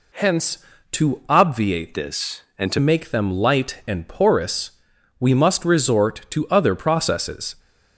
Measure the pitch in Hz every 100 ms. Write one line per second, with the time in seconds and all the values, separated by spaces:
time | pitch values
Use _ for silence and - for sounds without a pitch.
0 | _ - 202 165 - - _ _ _ -
1 | 156 - - 156 180 113 104 85 82 -
2 | 73 - - - _ - 98 - 143 160
3 | - 117 101 92 113 139 - - - 92
4 | 82 - 202 127 82 - - _ _ _
5 | _ _ 127 127 165 180 170 170 135 110
6 | 107 - - 156 143 196 135 92 160 165
7 | - 82 - - - - _ _ _